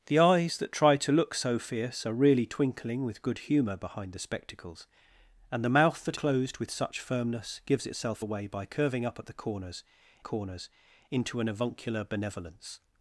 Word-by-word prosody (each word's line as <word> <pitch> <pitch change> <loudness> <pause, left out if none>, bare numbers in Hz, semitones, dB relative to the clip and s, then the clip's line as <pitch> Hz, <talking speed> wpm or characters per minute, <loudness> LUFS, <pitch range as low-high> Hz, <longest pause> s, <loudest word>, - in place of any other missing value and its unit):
The 150 +1 +5
eyes 170 -1 +7
that - - -5
try 150 -2 +7
to 140 0 0
look 160 +3 +4
so 120 -2 0
fierce 120 +1 -5
are 110 - -2
really 135 -1 +6
twinkling 130 -1 -2
with 110 -4 -6
good 125 -2 -2
humour 130 -10 +1
behind 95 +1 -10
the 95 - -12
spectacles, 85 -2 -9 0.6
and 120 -2 -2
the 120 - +2
mouth 150 +4 +5
that 165 - -2
closed 130 -3 0
with - - -6
such - - -3
firmness 120 -4 -4
gives 140 - +1
itself 110 -2 -5
away 105 -2 -5
by 100 0 -7
curving 130 -1 -1
up 120 - -5
at 110 - -12
the 115 - -13
corners 95 -7 -8 0.4
corners 95 -5 -7 0.4
into 120 -1 -1
an 110 - 0
avuncular 115 0 -3
benevolence. 100 -5 -7
120 Hz, 180 wpm, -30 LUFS, 105-140 Hz, 0.6 s, eyes